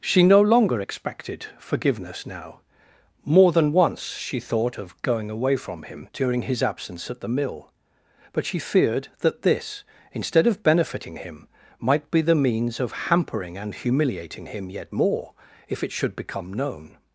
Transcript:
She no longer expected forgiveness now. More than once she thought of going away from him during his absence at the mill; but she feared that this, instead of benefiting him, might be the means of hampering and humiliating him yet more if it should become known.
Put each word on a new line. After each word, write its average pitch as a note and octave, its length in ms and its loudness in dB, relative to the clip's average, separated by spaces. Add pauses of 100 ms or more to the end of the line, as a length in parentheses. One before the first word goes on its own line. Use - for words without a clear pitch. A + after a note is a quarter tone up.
She F3+ 200 4
no G3 180 8
longer G#3 400 4
expected - 680 -8 (120)
forgiveness A2 680 -2
now. E2+ 360 -12 (640)
More F3+ 260 6
than D3+ 220 4
once D#3 420 2
she - 240 -6
thought A#2 400 -2
of F#2 240 -14
going A2+ 260 -2
away B2 280 0
from F2 260 -8
him - 300 -14
during B2 300 0
his A#2 200 -2
absence G2 480 -6
at - 100 -8
the G2+ 60 -8
mill; A#2 460 -4 (600)
but D3+ 140 -2
she E3+ 140 -4
feared C3 480 2 (140)
that D#3+ 200 0
this, - 400 0 (300)
instead D#3+ 340 2
of A3+ 160 2
benefiting D#3 540 2
him, D#2 320 -14 (320)
might C#3 320 0
be E3 80 4
the D#3+ 160 4
means A#2+ 420 0
of - 300 -6
hampering G2 500 0
and G#2 160 -6
humiliating A#2 720 -2
him F#2+ 240 -8
yet F#2+ 240 -10
more D3+ 400 -2 (340)
if - 160 -6
it C3+ 100 -6
should G#2+ 220 -4
become F#2 380 -10
known. G2 460 -6 (160)